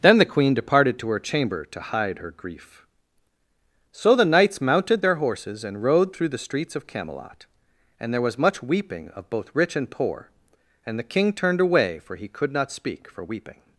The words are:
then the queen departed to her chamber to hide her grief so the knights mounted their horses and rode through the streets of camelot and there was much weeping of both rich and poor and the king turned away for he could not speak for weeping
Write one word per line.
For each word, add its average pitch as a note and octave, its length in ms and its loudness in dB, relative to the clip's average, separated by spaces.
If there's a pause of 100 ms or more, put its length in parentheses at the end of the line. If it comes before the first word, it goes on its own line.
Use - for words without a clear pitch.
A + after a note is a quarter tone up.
then G#3 160 8
the G3 80 6
queen C3+ 300 2
departed C3 440 2
to A2+ 100 -6
her G#2+ 100 -2
chamber G2+ 460 -4
to - 140 -14
hide G2+ 400 -4
her E2+ 120 -12
grief - 540 -16 (1040)
so A#3 240 4
the A#3+ 100 4
knights E3+ 340 4
mounted F3+ 440 0
their F#3 140 2
horses A2 480 -6
and G2+ 200 -8
rode F3 320 2
through E3 140 -2
the B2+ 80 -6
streets - 360 -8
of - 140 -8
camelot D#2 580 -12 (540)
and A#2 140 -4
there A#2+ 80 0
was A#2+ 160 -2
much E3+ 260 2
weeping B2 460 -4
of - 200 -16
both A2 240 -6
rich E3+ 220 0
and C3+ 140 -4
poor - 420 -6 (540)
and A2+ 120 -6
the A#2 140 -10
king G3+ 220 2
turned F3+ 260 0
away C3 400 2
for - 160 -14
he G2+ 140 -12
could C#3 240 -4
not C#3 180 -2
speak - 380 -10
for F#2 160 -12
weeping G#2 340 -12 (180)